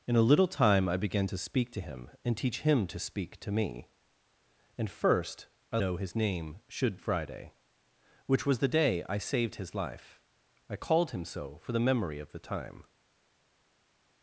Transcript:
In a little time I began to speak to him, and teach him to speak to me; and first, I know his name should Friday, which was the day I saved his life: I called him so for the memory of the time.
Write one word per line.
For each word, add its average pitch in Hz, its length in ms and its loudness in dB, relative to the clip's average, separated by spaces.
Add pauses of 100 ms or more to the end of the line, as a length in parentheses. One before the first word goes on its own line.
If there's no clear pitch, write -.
In 120 80 2
a 113 80 8
little 151 240 6
time 98 420 4
I 87 80 0
began 98 300 0
to 92 120 -4
speak - 360 -2
to 98 80 -4
him, 64 280 -10 (140)
and 117 140 0
teach - 240 -2
him 131 260 4
to 90 120 -8
speak - 420 -6
to 101 100 -4
me; 85 380 -2 (880)
and 110 120 -2
first, - 580 0 (260)
I 113 60 0
know 95 160 0
his 92 220 -4
name 90 500 -2
should 107 300 -2
Friday, 76 580 -4 (760)
which 135 180 2
was 135 140 2
the 135 80 2
day 120 420 2
I 101 80 -2
saved 120 380 -2
his 95 180 -8
life: - 480 -8 (480)
I 107 60 -6
called 165 340 0
him 90 140 -4
so 73 340 -8
for - 140 -8
the 117 140 2
memory 95 340 0
of 76 100 -10
the - 80 -12
time. 64 460 -8 (1400)